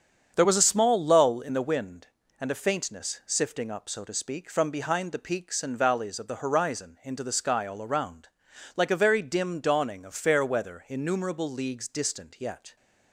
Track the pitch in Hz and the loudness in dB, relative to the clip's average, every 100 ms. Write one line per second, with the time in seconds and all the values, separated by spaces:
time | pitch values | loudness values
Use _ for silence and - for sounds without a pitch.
0 | _ _ _ - 180 190 - 208 233 226 | _ _ _ 4 4 6 4 4 4 2
1 | 151 165 135 120 143 131 131 143 95 87 | 8 8 8 4 -2 -2 0 -2 -2 -14
2 | - _ _ _ 131 - 196 190 - 98 | -20 _ _ _ -6 -2 0 0 -4 -8
3 | - - - - 147 - 113 104 - - | -8 -10 -4 -2 -2 -2 -6 -6 -8 -10
4 | 101 101 - 147 175 - 156 147 135 170 | -6 -8 -6 -10 -4 0 0 -2 -2 -4
5 | 185 151 - 180 - - 143 120 131 120 | -2 -8 -4 -6 -4 -6 -4 2 2 2
6 | 107 95 107 117 139 151 175 117 87 82 | -2 -8 -8 -6 0 2 0 -4 -12 -14
7 | 135 131 123 - - 120 101 101 110 147 | -10 -8 -4 -2 0 0 -2 -8 -4 -2
8 | 110 82 - _ _ - - - 175 180 | -4 -10 -20 _ _ -20 -10 -2 0 4
9 | 208 220 147 175 180 170 143 147 131 98 | 4 4 2 -2 0 -2 2 2 0 -6
10 | 95 - 160 147 135 120 98 85 - 135 | -12 -2 2 4 4 0 -2 -12 -10 -6
11 | 151 190 185 165 156 131 131 123 - 151 | -2 -2 -2 -4 -4 -4 -6 -6 -8 -4
12 | 139 - 82 - 123 - - _ _ _ | -4 -6 -14 -10 -8 -8 -16 _ _ _
13 | _ | _